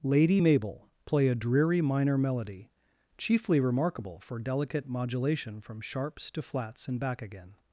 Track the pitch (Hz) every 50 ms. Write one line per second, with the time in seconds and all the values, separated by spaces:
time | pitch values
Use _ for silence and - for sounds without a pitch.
0 | - 135 139 147 160 165 196 196 170 165 151 123 104 101 - - - _ _ _
1 | _ - 156 147 139 131 123 117 110 120 123 139 156 165 175 175 160 139 135 139
2 | 139 143 139 135 135 135 131 120 110 104 98 92 107 _ _ _ _ _ _ _
3 | _ _ _ - - - 226 226 - - 170 143 127 127 123 127 151 175 - -
4 | 98 95 85 - - - 123 113 110 131 131 139 147 139 - 147 135 131 123 123
5 | 123 120 120 123 127 143 160 147 - 120 104 107 - - 113 110 107 - - 135
6 | 135 151 - - - - - 160 143 - - 135 117 110 110 - - - 127 120
7 | 139 131 123 - 113 101 104 95 90 92 101 _ _ _